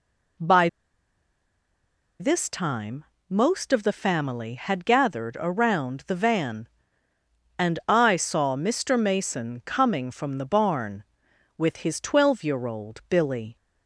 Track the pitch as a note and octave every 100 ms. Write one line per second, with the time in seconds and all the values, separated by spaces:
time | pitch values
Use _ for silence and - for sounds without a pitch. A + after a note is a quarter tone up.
0 | _ _ _ _ E3 F#3 E3+ _ _ _
1 | _ _ _ _ _ _ _ _ _ _
2 | _ _ G3 E4+ - - E3+ A#2+ G#2 C3
3 | - _ _ F#3+ C4+ F#4+ - B3+ G#3 -
4 | G3+ E3+ C#3 A#2+ A2+ B2 - F#3+ F3 B3
5 | C4 B2 A2+ A#2+ E3+ F3+ A#3 F#3 B2+ C3+
6 | - F3+ A3+ A3 C3 G#2+ A2+ _ _ _
7 | _ _ _ _ _ - F3 D#3+ - A3
8 | A#3+ F3 - E3 C#3 C3 F3 - - B3
9 | G#3 F#3+ - C3+ A#2 A#2+ - - C4 D#3+
10 | B2+ - D3 C3+ C3+ G#3 G#3+ D3 G#2+ G2+
11 | - _ _ _ _ - D#3+ - E3 -
12 | - D4 C#4+ B3+ D#3 C3+ A#2+ A2 G#2 A2+
13 | _ F3+ D3 B2+ A2 A#2+ _ _